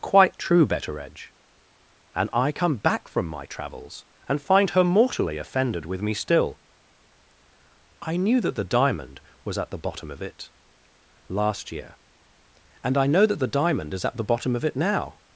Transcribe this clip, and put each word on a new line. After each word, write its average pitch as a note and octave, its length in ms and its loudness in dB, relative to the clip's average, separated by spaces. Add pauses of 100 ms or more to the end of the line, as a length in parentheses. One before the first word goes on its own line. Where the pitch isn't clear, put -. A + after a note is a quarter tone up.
"Quite F#3+ 360 4
true, F3 280 4
Betteredge! D2 680 -6 (800)
And G2 180 0
I B2+ 180 2
come E3 240 0
back E3 320 -2
from G2+ 180 -2
my D#2 200 -8
travels, C#2 600 -12 (220)
and C#3+ 140 -2
find G3 300 4
her F#3 120 4
mortally F3+ 540 2
offended G#2 480 -2
with F#2 160 -4
me G#2 120 0
still. A2+ 460 0 (1400)
I E3 160 -4
knew G#3+ 240 2
that D#3+ 140 -2
the G#2 80 -2
Diamond F2+ 580 0 (240)
was G2 120 -4
at F2+ 140 -4
the F2 60 -6
bottom D#2+ 340 -8
of D2 100 -12
it, - 280 -12 (800)
last G#2 420 -2
year, - 260 -10 (840)
and C3 140 0
I C3+ 100 2
know F3 180 4
that G#3 140 -2
the C3 80 0
Diamond A#2+ 460 0
is F#2 100 -4
at - 140 -2
the A2+ 60 -4
bottom A#2+ 320 0
of B2 100 -4
it D#3 100 -2
now. E3 460 -2 (140)